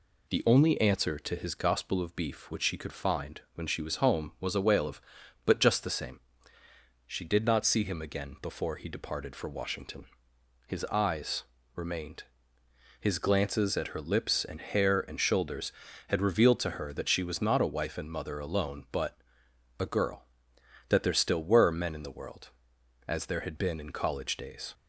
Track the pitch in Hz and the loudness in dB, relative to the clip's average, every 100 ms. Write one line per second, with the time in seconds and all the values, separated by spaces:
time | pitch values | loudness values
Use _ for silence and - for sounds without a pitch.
0 | _ _ _ 87 - 127 160 - 107 95 | _ _ _ 0 6 8 8 4 4 2
1 | - 76 - 87 87 - 87 87 - 95 | 0 -2 -4 -4 -4 0 0 0 0 -2
2 | 85 - 78 - - 82 - - - - | -2 -4 -6 -6 -10 -4 -2 -2 -10 -2
3 | 98 80 73 - _ - 82 - 78 - | 0 0 -4 -12 _ -8 -6 -4 -4 2
4 | 135 85 78 - 95 95 101 101 76 - | 2 2 -2 -6 -2 2 4 4 2 -6
5 | - - - _ - - 120 - - - | -18 -20 -20 _ 2 6 4 2 -4 -6
6 | 65 62 _ _ - - - - _ _ | -8 -12 _ _ -20 -20 -20 -20 _ _
7 | _ - 82 104 110 113 - 117 95 85 | _ -10 0 2 4 2 4 2 0 -4
8 | 78 76 69 76 85 - 85 76 85 76 | -6 -8 -8 -8 -10 -4 -4 -4 -8 -10
9 | - 73 69 - 78 65 58 - - - | -6 -6 -6 -8 -8 -6 -6 -8 -10 -14
10 | - _ _ _ _ _ _ 87 - 104 | -16 _ _ _ _ _ _ -6 -2 0
11 | 101 80 - - - _ _ - 85 85 | 0 -2 -6 -8 -10 _ _ -8 -6 -6
12 | 76 80 - _ _ _ _ _ - _ | -6 -14 -20 _ _ _ _ _ -20 _
13 | 107 87 98 98 101 - 101 87 80 80 | -2 0 4 4 4 2 2 0 -4 -8
14 | 73 107 - - - 82 - 104 98 98 | 0 0 2 -2 -2 -8 -2 2 4 2
15 | - - - 101 80 73 - - - - | 0 -4 2 2 0 -4 -8 -12 -20 -20
16 | - 98 101 87 120 120 98 - 73 73 | -4 0 2 6 6 6 0 -4 -6 -4
17 | 82 - 87 85 107 131 87 73 76 - | 0 0 0 -2 2 2 2 0 -4 -6
18 | 78 80 76 73 73 95 76 69 - 90 | -6 -6 -6 -6 -2 -2 -2 -6 -4 -2
19 | 78 _ _ _ _ _ _ _ 95 107 | -2 _ _ _ _ _ _ _ -2 0
20 | 90 - _ _ _ _ _ - _ 101 | 0 -4 _ _ _ _ _ -20 _ 4
21 | 95 85 - 85 80 113 95 82 85 78 | 4 2 2 0 6 6 6 4 -2 -4
22 | 73 69 65 - - _ _ _ _ _ | -8 -10 -12 -14 -20 _ _ _ _ _
23 | - 82 - 85 90 80 92 80 76 - | -6 -4 -2 -4 -4 -2 -2 -2 -8 -2
24 | 85 69 65 - 67 65 - - | -2 -2 -6 -6 -8 -12 -14 -14